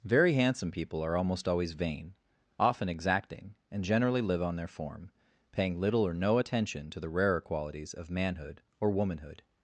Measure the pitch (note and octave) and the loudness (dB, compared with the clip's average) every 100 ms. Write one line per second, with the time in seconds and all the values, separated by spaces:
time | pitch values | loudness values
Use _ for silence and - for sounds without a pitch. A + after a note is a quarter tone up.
0 | G2 B2 F3 C#3 B2+ B2+ F2 E2+ D#2+ D#2 | 4 6 6 6 2 2 -4 -4 -4 -2
1 | D#2+ F2 F#2 F2+ F#2+ F2 F2 D#2+ E2+ D2 | 0 2 2 0 0 0 0 -2 -4 -4
2 | E2 - _ _ _ - A2+ B2 F#2 E2 | -12 -18 _ _ _ 2 2 2 -4 -2
3 | F#2 F#2+ - - G2 - _ G2+ F2+ A2 | 0 0 -2 -14 -14 -20 _ -6 0 2
4 | B2 B2+ G#2 F2 F2 E2+ E2+ - D2+ - | 2 0 0 0 0 -4 -8 -8 -10 -10
5 | F2 _ _ _ _ - F#2+ F2 G2 A#2 | -16 _ _ _ _ -2 -2 0 2 2
6 | G2 E2+ G2 A#2 B2 A#2 G#2+ D2 D2+ E2+ | 2 2 2 2 2 -2 -2 -4 -10 -8
7 | D#2+ E2+ G2 E2+ - D#2+ D2+ D2+ D2+ - | -4 2 2 2 0 -4 -4 -8 -12 -12
8 | E2 F2+ F#2+ E2 C#2+ - _ _ G#2+ G2 | -6 -2 -2 -2 -10 -14 _ _ 0 2
9 | G2+ D#2+ D2+ - _ _ | 0 -4 -10 -16 _ _